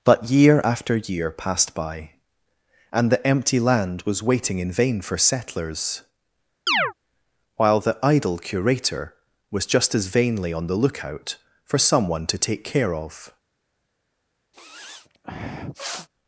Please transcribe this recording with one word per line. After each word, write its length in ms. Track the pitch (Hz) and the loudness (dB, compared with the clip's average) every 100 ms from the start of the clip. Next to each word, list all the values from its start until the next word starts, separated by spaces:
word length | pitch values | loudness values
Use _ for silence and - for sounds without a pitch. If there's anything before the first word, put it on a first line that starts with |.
But 280 | - 113 110 | 8 6 6
year 300 | 139 147 151 | 6 8 6
after 340 | 113 120 - 113 | 2 -2 -2 -4
year 320 | 104 87 82 | -2 -4 -4
passed 440 | - 95 90 - | -4 -4 -2 -2
by 360 | - 80 80 78 _ _ _ _ _ _ _ _ | -2 -8 -8 -14 _ _ _ _ _ _ _ _
and 200 | 113 120 | 0 2
the 120 | 123 | 2
empty 360 | 135 135 - 127 | 2 0 0 0
land 420 | 120 123 92 90 | 2 2 0 -4
was 200 | - 98 | -4 -2
waiting 360 | 107 127 - 95 | 0 0 0 -4
in 140 | 90 | -2
vain 280 | 90 127 110 | 0 0 -2
for 180 | - 90 | -6 0
settlers, 840 | - 131 - 95 82 80 - - _ _ _ _ _ _ - 880 539 - _ _ _ _ _ - | 0 0 -6 -8 -6 -6 -8 -10 _ _ _ _ _ _ 2 2 2 -4 _ _ _ _ _ 0
while 240 | 107 107 | 4 4
the 180 | 113 - | 2 0
idle 360 | 139 147 98 87 | 2 2 2 -4
Curator 760 | - 98 104 131 - 69 71 _ _ _ _ | -6 -2 0 0 -2 -6 -10 _ _ _ _
was 140 | 101 - | -6 0
just 280 | 127 - | 0 2
as 120 | 120 95 | -2 0
vainly 460 | 120 120 110 87 | 0 2 0 -2
on 140 | 82 85 | -4 -2
the 80 | |
lookout 640 | 95 135 - 69 76 - - _ _ | 0 0 -2 -12 -10 -12 -14 _ _
for 140 | _ 139 | _ 0
someone 480 | - 143 92 80 82 | 2 2 0 -2 -4
to 120 | 101 | -4
take 260 | - 107 | -4 -4
care 300 | - 147 110 | -2 -2 0
of. 380 | 80 78 - - _ _ _ _ _ _ _ _ _ _ _ _ - - - - - _ _ - - - - - - 571 - - _ | -2 -8 -14 -20 _ _ _ _ _ _ _ _ _ _ _ _ -20 -20 -20 -20 -20 _ _ -16 -12 -10 -10 -12 -12 -12 -12 -14 _